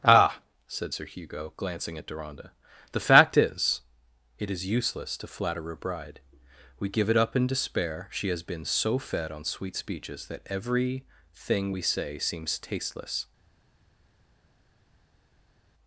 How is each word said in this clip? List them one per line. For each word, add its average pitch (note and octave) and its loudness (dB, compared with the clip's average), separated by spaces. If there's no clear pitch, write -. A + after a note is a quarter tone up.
"Ah!" A2+ 8
said - -8
Sir D#2 -8
Hugo, D#2 -10
glancing E2+ -6
at D#2 -12
Deronda, D2+ -10
"the A2 0
fact D3 8
is, - 2
it G#2 -4
is F2+ -4
useless G2 -2
to G#2+ -10
flatter E2 -4
a D#2 -8
bride. E2 -8
We G2+ -2
give G#2 2
it A2 6
up A2+ 2
in B2+ 4
despair. F2 -2
She - -4
has E2+ -2
been E2 -6
so A2+ 0
fed D#2+ -4
on D2+ -10
sweet - -6
speeches - -8
that - -10
every B2 -2
thing G2 0
we F#2 -4
say D2 -4
seems - -6
tasteless." - -8